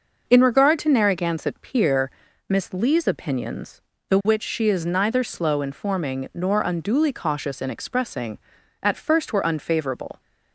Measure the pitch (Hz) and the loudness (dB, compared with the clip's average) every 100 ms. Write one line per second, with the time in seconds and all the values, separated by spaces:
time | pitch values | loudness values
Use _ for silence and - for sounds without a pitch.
0 | _ _ _ 247 254 233 277 311 311 254 | _ _ _ 6 6 4 4 2 2 4
1 | 208 180 170 165 151 - - 262 170 135 | 2 2 0 0 -4 -6 -4 0 2 2
2 | 135 _ _ _ _ 190 - 185 240 320 | 0 _ _ _ _ -2 -2 -2 0 2
3 | 233 160 - 131 117 - - - _ _ | 0 -2 -4 -4 -4 -8 -10 -16 _ _
4 | _ 196 202 220 - - 220 185 160 180 | _ 0 2 0 -2 -2 0 0 0 0
5 | 208 247 247 - 165 147 139 - 202 190 | 0 0 -4 -2 0 0 -2 -4 -4 -2
6 | 147 131 131 175 180 208 - 175 175 262 | -2 -4 -6 -4 -2 0 0 -2 -2 0
7 | 311 - 165 147 143 135 135 117 - 254 | 0 -2 -4 -2 -4 -4 -6 -6 -4 -4
8 | 247 131 117 107 _ _ _ _ 202 - | -4 -6 -6 -8 _ _ _ _ -2 -2
9 | - 320 - 208 165 156 - 160 143 123 | 0 0 2 -2 -2 -4 -2 -2 -2 -6
10 | - - _ _ _ | -8 -12 _ _ _